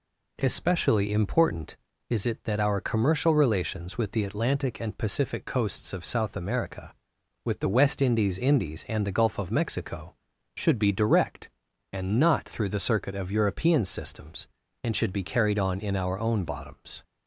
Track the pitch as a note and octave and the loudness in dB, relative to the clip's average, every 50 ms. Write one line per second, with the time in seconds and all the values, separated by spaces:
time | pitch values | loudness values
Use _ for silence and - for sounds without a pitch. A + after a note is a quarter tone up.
0 | _ _ _ _ _ _ _ - - B2+ - - - F3 F3+ - - - A2+ G#2 | _ _ _ _ _ _ _ -2 0 0 0 0 2 0 0 2 2 2 4 4
1 | G2+ G2+ G#2 G#2+ G#2+ - - E3 E3 D3+ F#2+ E2 D#2+ - - _ _ _ _ _ | 2 2 2 0 0 2 4 4 4 4 2 -4 -8 -8 -12 _ _ _ _ _
2 | _ _ A#2+ G#2+ - A#2+ A2 - _ - G#2 G#2 G#2 G#2 G2+ G2 - - - A2 | _ _ -2 0 0 -2 -2 -4 _ -2 0 0 2 2 0 0 -2 -2 0 2
3 | A2+ C#3+ D#3+ C#3+ - E3+ D#3 D3+ D3 B2 G#2+ F#2 F2+ - - F2+ F2 F2 - - | 2 2 2 2 2 2 4 4 4 4 4 2 0 -2 -4 -6 -8 -6 -2 -2
4 | A2 G2+ - A2+ G2+ G2 - G#2 A2+ B2+ C#3 C#3 - B2+ - - A2+ A2 - - | -4 0 0 -2 -2 0 -2 -2 0 0 0 0 0 -4 -2 -4 -6 -6 -4 -2
5 | - G#2 - - C3+ - - G2+ - - - C3 A#2 G2+ - - - - - F2+ | -2 0 2 0 0 0 -2 -8 -8 -4 -2 0 0 0 -2 -4 -6 -6 -6 -4
6 | - - - A#2+ A2 G#2 - G2 F2 F#2+ A#2 B2+ F#2+ - - - - - - _ | -4 -2 0 0 -2 -2 -4 -6 -4 -2 -2 -2 -4 -4 -8 -12 -14 -14 -18 _
7 | _ _ _ _ _ _ _ _ _ A#2 G#2+ - - G2 G2+ A#2+ C#3+ C#3+ - - | _ _ _ _ _ _ _ _ _ -4 -2 0 0 0 4 4 4 4 2 2
8 | C#3 B2 A#2+ A2+ G#2+ G2 F#2 F2+ A#2+ C3+ D3 B2 F2+ D2 D#2 D#2+ - - A2 A2 | 2 2 4 4 2 2 0 0 2 4 4 4 2 -2 -6 -8 -6 -4 -2 0
9 | G2+ G2 F#2+ - A2+ A2 - - G2 F2 G#2+ C3+ E3+ - - - - - F2+ D#2+ | 0 0 2 2 2 2 0 -2 -4 0 0 0 0 0 -4 -6 -4 -6 -10 -10
10 | D#2 - _ _ _ _ _ _ _ _ _ - - E3+ C#3 G#2 G#2 G2+ G2 - | -10 -14 _ _ _ _ _ _ _ _ _ -2 0 0 2 4 2 2 4 2
11 | G#2+ G#2+ D3 F3+ C#3+ - _ - - - _ _ _ _ _ _ _ _ - F#2+ | 2 4 4 2 2 0 _ -18 -20 -20 _ _ _ _ _ _ _ _ -8 -4
12 | F#2+ F#2+ G#2 A#2 D3+ E3+ C#3+ G2 - - - - G#2+ G2 G2 G2 - - A#2 G2+ | -2 0 2 4 4 4 2 2 -2 -8 -4 -2 -2 0 0 -2 0 0 0 0
13 | - - F#2+ G2 F#2 F#2 G2+ G#2+ G#2+ G2+ - - - E3 E3+ C3+ G2 - - - | -2 -4 -6 -6 -6 -2 0 2 2 2 0 0 2 2 2 2 2 0 -2 -4
14 | F2 - - - D2+ D#2 D#2+ - - _ _ _ _ _ _ _ - A#2 A2 - | -6 -8 -10 -12 -14 -12 -12 -12 -12 _ _ _ _ _ _ _ -4 -2 0 0
15 | A#2 G2+ F#2 G2+ F#2 - - A#2+ G#2+ G#2 G#2 G2+ G2 F#2+ F#2 F#2+ G2+ G2+ G2 F#2+ | 0 0 0 -4 -4 -2 0 0 2 2 2 0 0 0 -2 -2 -2 -2 -2 0
16 | F#2 F#2 F#2 G#2 A2 A2+ A2+ G#2 F2+ D#2 D#2 D2+ D2 - - _ _ - - - | 0 -2 -2 -2 -2 0 0 0 -2 -2 -4 -6 -8 -12 -14 _ _ -10 -10 -10
17 | - _ _ _ _ | -12 _ _ _ _